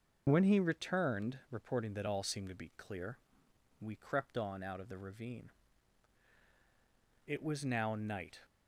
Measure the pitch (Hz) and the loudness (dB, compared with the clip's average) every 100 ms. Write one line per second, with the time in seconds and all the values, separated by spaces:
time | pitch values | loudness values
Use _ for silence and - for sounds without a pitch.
0 | _ _ - 156 190 202 175 160 - 185 | _ _ 6 8 8 8 6 0 0 2
1 | 165 101 110 127 - 110 - 127 110 101 | 2 2 -2 -4 -8 -10 -2 -2 0 -2
2 | 101 101 98 101 95 95 80 - - 95 | 0 0 -2 -4 -6 -10 -12 -14 -10 -6
3 | 92 131 _ - _ _ _ _ 107 104 | -6 -10 _ -20 _ _ _ _ -10 -10
4 | - 139 - 123 101 95 95 92 92 92 | -2 -2 -2 -4 -4 -4 -6 -6 -8 -10
5 | 98 101 117 117 - _ _ _ _ _ | -10 -10 -10 -10 -14 _ _ _ _ _
6 | _ _ _ _ _ _ _ _ _ _ | _ _ _ _ _ _ _ _ _ _
7 | _ _ - 147 156 147 139 120 110 110 | _ _ -6 -4 -2 -2 0 2 2 0
8 | 107 101 85 - - _ | -2 -4 -6 -14 -20 _